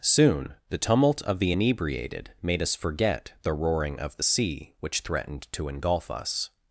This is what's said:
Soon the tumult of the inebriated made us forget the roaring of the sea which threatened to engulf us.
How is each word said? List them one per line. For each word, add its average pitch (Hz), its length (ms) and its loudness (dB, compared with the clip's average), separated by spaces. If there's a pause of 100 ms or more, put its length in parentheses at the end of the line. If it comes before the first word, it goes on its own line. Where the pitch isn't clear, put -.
Soon 90 540 4 (140)
the - 100 -4
tumult 143 440 4
of 95 140 0
the 92 140 2
inebriated 87 800 -2 (100)
made 87 200 0
us 80 120 -2
forget 82 600 -2 (100)
the 82 80 0
roaring 76 480 0
of 73 160 -6
the - 80 -4
sea 82 580 -2
which - 200 -6
threatened - 540 -6
to 76 140 -4
engulf 69 440 -2
us. - 400 -6 (200)